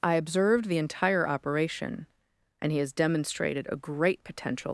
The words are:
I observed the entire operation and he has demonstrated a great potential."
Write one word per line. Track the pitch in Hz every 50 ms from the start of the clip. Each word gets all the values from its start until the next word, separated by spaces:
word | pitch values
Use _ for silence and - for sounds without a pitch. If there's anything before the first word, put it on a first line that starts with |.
| -
I | 175 170
observed | 165 156 160 165 185 196 208 226 240 226
the | 196 175
entire | 160 156 151 - - 185 190 196 180 165
operation | 151 143 139 - 147 147 151 160 165 - - - - - - 156 _ _ _ _ _ _ _ _ _ _ _
and | - 151
he | 156 143
has | 143 135
demonstrated | - - 160 156 165 156 147 - - - 160 151 147 139 135 -
a | -
great | 143 - 156 147 147 160 185 - _ _
potential." | - - - - 127 127 - - -